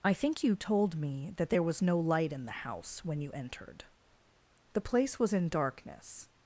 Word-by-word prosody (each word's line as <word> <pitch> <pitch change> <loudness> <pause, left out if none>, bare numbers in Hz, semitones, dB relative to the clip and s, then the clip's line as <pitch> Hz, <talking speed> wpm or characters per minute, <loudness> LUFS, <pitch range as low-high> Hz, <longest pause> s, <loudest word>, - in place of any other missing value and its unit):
"I 195 +1 +6
think 295 +10 0
you 235 -8 +5
told 205 -3 +2
me 145 +4 -5
that 170 - 0
there - - +5
was 165 +1 0
no 175 -2 +4
light 160 -2 +2
in 130 -4 -8
the 110 - -10
house - - -7
when 155 -3 -3
you 145 -1 -7
entered?" 130 -3 -11 0.9
"The 215 - +1
place 255 +5 +2
was 225 -3 +3
in 185 -4 +3
darkness. 150 -6 -4
170 Hz, 195 wpm, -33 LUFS, 150-205 Hz, 0.9 s, I